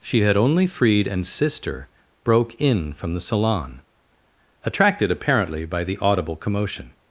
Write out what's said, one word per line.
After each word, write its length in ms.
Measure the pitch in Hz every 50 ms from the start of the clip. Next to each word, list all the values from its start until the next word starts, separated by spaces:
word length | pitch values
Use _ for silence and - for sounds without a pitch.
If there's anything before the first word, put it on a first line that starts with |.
| -
She 180 | - - 117
had 140 | 104 104 98
only 300 | 101 113 135 156 180 190
freed 400 | 180 - - 131 113 107 104 101
and 200 | 101 101 92 87
sister 640 | - - - 147 151 - - - - 67 65 65 _ _ _ _ _ _ _ _
broke 320 | 120 113 117 117 117 -
in 360 | - 147 143 123 95 78 76 73
from 200 | - - 87 85
the 80 | 87
salon, 640 | - - 113 104 107 113 110 87 71 65 62 62 _ _ _ _ _ _ _ _ _ _ _ _ _ _ _ _ -
attracted 480 | 113 - - 98 104 95 - 107 87
apparently 520 | 90 - - - 139 113 95 - 78 78 80
by 200 | 80 90 87 87
the 140 | 90 98 -
audible 340 | 101 101 101 92 85 87 80
commotion. 600 | - - 101 101 101 104 101 - - - 64 _ _ _ _